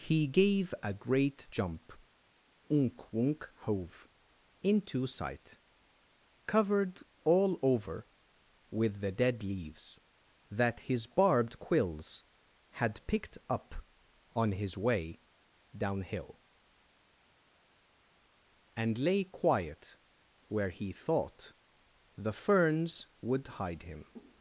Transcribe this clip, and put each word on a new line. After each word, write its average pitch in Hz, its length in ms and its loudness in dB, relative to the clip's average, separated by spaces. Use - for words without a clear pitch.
He 156 180 4
gave 190 560 2
a 104 120 -4
great 135 580 0
jump 85 400 -4
Unk 139 400 0
Wunk 131 380 0
hove 95 440 -4
into 190 460 0
sight, - 500 -6
covered 202 540 2
all 185 360 4
over 117 460 0
with 110 300 0
the 98 100 0
dead 117 320 0
leaves 92 560 -6
that 117 400 0
his 120 160 2
barbed 139 540 2
quills 87 640 0
had 113 280 -2
picked - 300 -2
up - 260 -4
on 110 160 2
his 95 240 -2
way 98 420 0
downhill, 98 600 -4
and 113 240 0
lay 185 260 2
quiet 107 720 -2
where 101 220 0
he 95 240 -8
thought - 580 -4
the 107 160 -4
ferns 165 760 0
would 135 260 -2
hide 87 220 -4
him. 78 240 -12